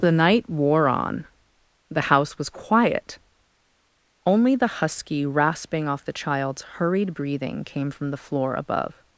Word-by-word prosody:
The 175 -2 +5
night 195 +9 +5
wore 150 0 +3
on; 135 - -1 0.7
the - - 0
house 140 +1 +3
was 150 -2 -3
quiet; 230 - +1 1.1
only 230 +8 +5
the 245 -2 0
husky 150 -2 -2
rasping 150 +1 0
off 140 0 -5
the - - -6
child's 135 -2 -3
hurried 185 +2 -1
breathing 140 -3 -5
came 140 -1 -5
from 140 0 -6
the - - -5
floor 130 -2 -3
above. - - -4
150 Hz, 145 wpm, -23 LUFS, 140-175 Hz, 1.1 s, The